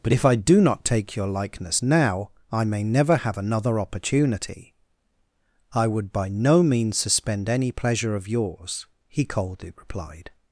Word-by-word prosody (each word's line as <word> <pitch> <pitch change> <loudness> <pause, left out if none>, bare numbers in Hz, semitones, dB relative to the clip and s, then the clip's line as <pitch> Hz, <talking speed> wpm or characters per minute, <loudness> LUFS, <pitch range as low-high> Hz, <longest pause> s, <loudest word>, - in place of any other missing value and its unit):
"But 115 - +2
if 130 - +2
I 130 -3 +6
do 170 - +6
not 175 -6 +3
take 110 -4 -1
your 100 -3 -3
likeness 95 -3 -3
now, 120 - +2 0.2
I 110 0 0
may 105 -1 -2
never 145 +9 +3
have 110 -3 -5
another 110 +3 -1
opportunity." 110 +4 -2 1.0
"I 115 0 +1
would 110 -3 -3
by 100 -2 -3
no 135 - +4
means 115 - +1
suspend 105 0 +1
any 125 +2 0
pleasure 115 -3 -2
of 100 -1 -8
yours," 100 -6 -5 0.2
he 145 - -2
coldly 95 -5 -7
replied. 80 +2 -14
110 Hz, 160 wpm, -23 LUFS, 100-125 Hz, 1.0 s, I